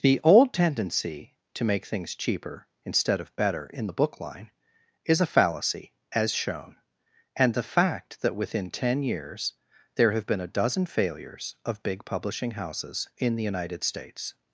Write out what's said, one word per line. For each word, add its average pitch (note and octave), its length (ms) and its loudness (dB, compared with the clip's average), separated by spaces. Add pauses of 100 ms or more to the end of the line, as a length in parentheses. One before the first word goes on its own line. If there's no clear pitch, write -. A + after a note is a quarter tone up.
The C3+ 220 6
old A3 300 10
tendency G2+ 840 -2 (160)
to - 100 -4
make G#2 220 2
things F#2 300 -6
cheaper, - 520 -6 (160)
instead G2+ 360 0
of - 160 -10
better, F2 320 -2
in A2 200 -6
the F2+ 80 -6
book - 260 0
line E2+ 320 -10 (540)
is D#3+ 140 2
a F3 60 4
fallacy, - 680 0 (220)
as A2 200 0
shown - 440 -6 (640)
and B2 140 4
the A#2 100 -2
fact - 580 -2
that G2 140 0
within G2+ 340 -2
ten B2+ 320 0
years E2 520 -4 (420)
there A2+ 160 6
have A2 140 0
been G2+ 160 0
a F2+ 60 -6
dozen A#2 380 0
failures D#2 720 -4 (100)
of A2+ 160 -4
big G2 220 -4
publishing G2+ 480 -4
houses E2 680 -8
in A#2 200 0
the A2+ 60 -4
United F2 400 -4
States. - 500 -8 (200)